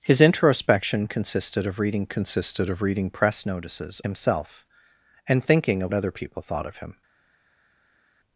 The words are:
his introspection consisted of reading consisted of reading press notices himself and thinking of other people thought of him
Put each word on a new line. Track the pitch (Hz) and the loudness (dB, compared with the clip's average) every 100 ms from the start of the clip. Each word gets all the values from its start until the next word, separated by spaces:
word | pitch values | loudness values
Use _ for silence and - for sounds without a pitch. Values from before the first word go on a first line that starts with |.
his | - 135 | 4 6
introspection | 156 - 156 131 - 101 - 107 104 | 6 6 4 4 2 2 2 -4 -2
consisted | 117 104 101 - 107 98 | -4 -2 -2 -2 -2 -4
of | 95 | -2
reading | 104 104 95 | -4 -2 -4
consisted | - 95 - - - 92 | -4 -2 -2 -2 -2 -4
of | 90 | 0
reading | 101 101 92 | -2 0 -4
press | - 104 - | 0 0 0
notices | 104 92 87 - 80 - | -4 -6 -6 -8 -6 -6
himself | 104 95 - 90 - - _ _ _ _ _ _ - | -4 0 0 0 -4 -18 _ _ _ _ _ _ 0
and | 131 | 0
thinking | - 160 139 95 | 4 4 4 -2
of | 92 | 0
other | 101 95 | -2 -2
people | - - - | -6 -10 -12
thought | - 78 76 | -8 -6 -6
of | - | -12
him | 80 - _ _ _ _ _ _ _ _ _ _ _ _ _ | -16 -18 _ _ _ _ _ _ _ _ _ _ _ _ _